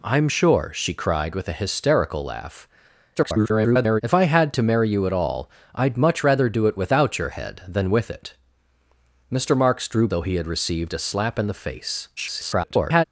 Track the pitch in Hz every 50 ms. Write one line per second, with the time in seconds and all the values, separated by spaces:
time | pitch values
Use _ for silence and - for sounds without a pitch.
0 | - 107 120 143 151 147 - - - 175 135 87 - 80 - - - - 87 -
1 | - 98 82 76 76 82 90 95 - - 82 - 98 92 - - - 139 151 123
2 | 78 - - 76 71 65 57 57 60 - - - - _ _ _ _ _ _ _
3 | _ _ _ - 147 - - 110 107 - 107 107 107 117 123 127 120 110 110 110
4 | - 117 175 180 190 151 156 165 165 147 - 135 113 113 113 117 113 110 104 101
5 | 95 92 95 92 85 67 65 65 - _ _ - _ _ - - 127 135 117 120
6 | 139 165 165 - - 143 135 135 131 120 101 113 107 107 - 95 92 - 135 139
7 | 147 - - - - - - - 55 50 - - - 90 85 101 95 92 101 117
8 | 110 - - - - - - _ _ _ _ _ _ _ _ _ _ _ _ _
9 | _ _ _ _ _ _ 127 131 - - 143 131 131 127 123 - - - - 110
10 | 117 104 87 85 76 92 92 85 80 80 85 - - - 87 82 85 82 - 80
11 | - - - 98 107 117 - - 107 104 98 - - 82 - 64 - - - -
12 | - _ _ - - - - - - - - 95 85 - - 110 - - 156 170
13 | 165 _